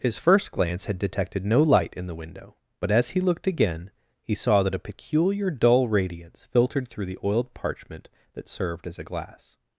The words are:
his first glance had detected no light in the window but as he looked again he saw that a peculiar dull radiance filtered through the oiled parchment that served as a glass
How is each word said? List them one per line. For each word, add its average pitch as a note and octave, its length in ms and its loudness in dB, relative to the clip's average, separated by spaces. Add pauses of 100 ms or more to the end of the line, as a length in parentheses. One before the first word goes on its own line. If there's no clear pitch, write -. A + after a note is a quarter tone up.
his A#2+ 160 -2
first F#3+ 320 2
glance F2 360 -2
had F#2+ 120 -2
detected F#2+ 480 -2
no A2 160 4
light A#2 320 4
in F2+ 140 -8
the E2+ 80 -6
window D#2+ 400 -12 (240)
but G2 100 -4
as A2 200 2
he F3+ 120 -2
looked F3+ 240 0
again G2 460 0 (280)
he - 140 -4
saw G2+ 300 4
that F#2 100 2
a F#2+ 60 -4
peculiar F#3 720 -2
dull B2 380 4
radiance F2 640 -2
filtered B2+ 360 2
through G#2 180 -6
the F2+ 180 -8
oiled G#2 300 0
parchment - 560 -8 (240)
that - 160 -12
served E2+ 380 -6
as F2 100 -10
a E2+ 60 -12
glass - 560 -10 (200)